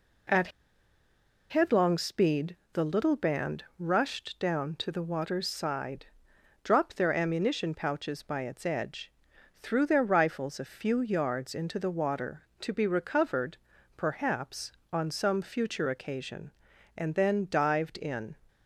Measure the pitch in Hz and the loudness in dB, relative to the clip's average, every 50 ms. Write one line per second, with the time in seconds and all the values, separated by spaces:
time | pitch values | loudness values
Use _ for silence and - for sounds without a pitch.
0 | _ _ _ _ _ - 202 190 180 - - _ _ _ _ _ _ _ _ _ | _ _ _ _ _ 2 2 2 2 0 -8 _ _ _ _ _ _ _ _ _
1 | _ _ _ _ _ _ _ _ _ _ - 311 339 - 233 196 180 175 175 165 | _ _ _ _ _ _ _ _ _ _ 2 2 4 6 6 4 6 4 4 2
2 | - - - - 196 165 151 143 147 175 175 _ _ _ _ 175 160 156 160 214 | -2 -6 2 4 4 4 4 2 -2 -4 -8 _ _ _ _ -2 0 2 0 2
3 | 226 320 302 - - 165 147 139 - 147 151 147 - - _ - 175 165 180 208 | 2 2 2 2 2 0 0 0 -2 -4 -6 -8 -10 -18 _ -8 -2 2 2 2
4 | 277 269 - - _ - - _ - 180 170 151 139 151 170 - - 196 160 180 | 2 0 -4 -10 _ -12 -6 _ -2 0 0 0 -2 -4 -6 -6 -8 -6 -4 -6
5 | 170 165 170 160 160 - 185 180 185 - - - - 156 139 135 135 127 135 131 | -4 -4 -4 -4 -2 -2 -2 -2 -2 -4 -6 -4 -4 -2 -2 -2 -4 -6 -8 -10
6 | - - _ _ _ _ _ _ _ _ _ _ _ - 208 269 330 - - - | -14 -20 _ _ _ _ _ _ _ _ _ _ _ 4 4 4 4 0 -2 0
7 | 185 165 151 165 170 165 165 165 180 247 294 - - 165 156 - - 147 143 147 | 0 2 2 2 2 2 2 2 0 0 0 0 -4 -4 -4 -2 -2 -2 -2 -4
8 | - - 147 - - - 151 139 131 120 - - - 175 156 123 113 131 - - | -6 -8 -8 -8 -6 -6 -6 -4 -4 -6 -8 -6 -4 -2 -2 -2 -4 -6 -8 -14
9 | - - _ _ _ _ _ - - _ _ _ - - 220 254 294 285 311 285 | -14 -16 _ _ _ _ _ -20 -20 _ _ _ -6 -2 2 2 4 4 4 4
10 | 254 196 196 170 160 160 - - 135 139 - - 135 - - - - 214 233 247 | 4 6 6 6 6 4 0 -4 -8 -8 -6 -8 -10 -10 -12 -4 -2 0 0 0
11 | 254 214 202 170 147 127 123 131 131 - - - 165 165 - 202 190 185 175 165 | 0 0 0 0 2 0 0 -2 -4 -6 -6 -4 -4 -4 -4 -2 -4 -2 -2 0
12 | 156 139 143 139 135 - 151 156 _ _ _ _ - - 208 - 220 196 180 180 | 0 0 0 -2 -4 -6 -8 -12 _ _ _ _ -8 -4 0 0 2 2 2 0
13 | 180 - - 294 320 - - 127 123 - - _ _ _ _ - _ _ _ - | 0 2 2 2 2 2 0 -2 -2 -4 -8 _ _ _ _ -20 _ _ _ -2
14 | - 156 147 - 285 269 170 120 139 _ - - - - _ _ _ _ - 165 | -2 -2 -2 0 -2 -2 -2 -2 -4 _ -10 -12 -12 -12 _ _ _ _ -2 -2
15 | 160 160 - - - 202 196 196 190 - - 240 233 220 - - 160 135 131 - | -2 -2 -2 0 2 2 2 0 -4 -4 -2 -2 -2 -2 -2 -2 -2 -2 -2 -4
16 | - - 139 131 127 - - - - 143 _ _ _ _ _ - - _ _ - | -6 -8 -8 -8 -8 -10 -12 -12 -14 -16 _ _ _ _ _ -20 -20 _ _ -4
17 | 165 160 160 190 190 196 202 202 196 185 - 151 147 151 151 156 160 156 - - | -4 -2 2 4 4 4 4 2 0 2 2 2 4 4 2 2 0 -4 -8 -8
18 | - 156 131 117 110 110 - _ _ _ _ _ _ | -6 -6 -4 -6 -6 -8 -12 _ _ _ _ _ _